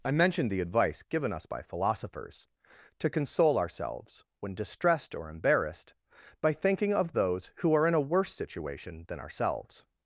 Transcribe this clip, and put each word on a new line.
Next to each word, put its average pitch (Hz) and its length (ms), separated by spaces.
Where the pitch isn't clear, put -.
I 131 60
mentioned 160 400
the 95 120
advice 87 420
given 147 280
us 80 140
by 62 160
philosophers, - 840
to 160 120
console 147 500
ourselves, 82 640
when 98 160
distressed 147 580
or 80 160
embarrassed, 85 640
by 156 120
thinking 196 380
of 190 200
those 92 460
who 156 180
are 151 100
in 170 80
a 156 80
worse 170 320
situation 80 760
than 85 100
ourselves. 73 680